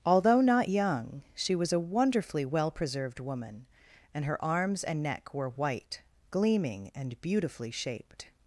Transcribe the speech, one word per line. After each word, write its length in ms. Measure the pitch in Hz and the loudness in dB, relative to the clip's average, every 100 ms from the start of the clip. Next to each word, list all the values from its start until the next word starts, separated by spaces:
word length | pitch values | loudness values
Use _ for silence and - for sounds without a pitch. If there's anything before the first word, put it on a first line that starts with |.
Although 360 | 175 185 202 247 | 6 6 8 6
not 280 | 254 247 - | 6 4 2
young, 540 | 196 202 135 117 139 - | 2 2 0 -4 -12 -14
she 200 | - - | -8 -2
was 180 | 180 170 | 0 2
a 80 | 170 | 0
wonderfully 640 | 170 208 269 247 - 156 135 | 0 2 4 2 0 -4 0
well 260 | 156 156 | 0 0
preserved 480 | - 156 135 131 123 | -2 -4 -4 -6 -6
woman, 460 | 131 131 113 107 123 _ - - _ | -8 -8 -8 -12 -18 _ -20 -20 _
and 100 | 151 | -4
her 180 | 147 - | -2 -2
arms 400 | 160 170 190 196 | 0 0 0 -2
and 200 | - 156 | -2 -2
neck 320 | 147 - - | -2 -4 -8
were 160 | 139 131 | -6 -6
white, 520 | 123 147 120 _ - _ _ _ | -2 -2 -2 _ -18 _ _ _
gleaming 640 | 185 214 220 147 98 98 | 2 4 4 0 -4 -10
and 260 | 139 131 120 | -8 -8 -6
beautifully 520 | 170 208 165 - 117 | -2 0 0 -6 -8
shaped. 560 | - 135 113 - - - _ | -6 -6 -8 -12 -18 -20 _